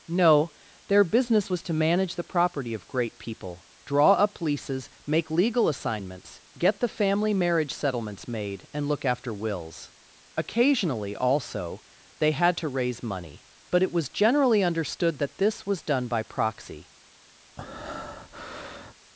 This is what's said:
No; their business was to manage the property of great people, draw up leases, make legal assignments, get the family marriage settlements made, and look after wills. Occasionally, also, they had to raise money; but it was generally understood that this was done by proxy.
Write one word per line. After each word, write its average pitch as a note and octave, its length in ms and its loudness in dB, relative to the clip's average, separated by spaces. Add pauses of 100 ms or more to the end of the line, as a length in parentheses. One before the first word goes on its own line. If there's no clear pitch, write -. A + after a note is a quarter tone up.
No; E3 440 6 (360)
their G3+ 160 6
business G#3+ 480 2
was F3+ 140 0
to E3 100 -2
manage E3 420 2
the F3 80 -4
property C#3+ 500 0
of G#2 140 -8
great B2 300 -2
people, F#2+ 480 -8 (180)
draw D3 300 4
up F#3+ 260 2
leases, C#3+ 500 -4 (160)
make D#3 240 0
legal G#3 380 2
assignments, G#2 720 -6 (180)
get F#3 220 0
the A#3 80 0
family G#3 460 0
marriage E3+ 400 0
settlements A#2 540 -4
made, G#2 440 -6
and D3 160 -4
look C#3+ 160 -2
after B2 300 -2
wills. G2 580 -6 (460)
Occasionally, D#3 800 0
also, A2 680 -2 (360)
they D#3 120 2
had E3+ 260 2
to D#3+ 120 -4
raise B2+ 340 -2
money; F2+ 420 -8 (240)
but F3+ 140 2
it F3+ 80 -2
was D#3+ 160 -2
generally A#3 560 2
understood E3 540 0
that C#3+ 200 -4
this G#3 280 0
was G3+ 160 -2
done B2+ 260 -2
by A2+ 160 0
proxy. - 680 -4 (2250)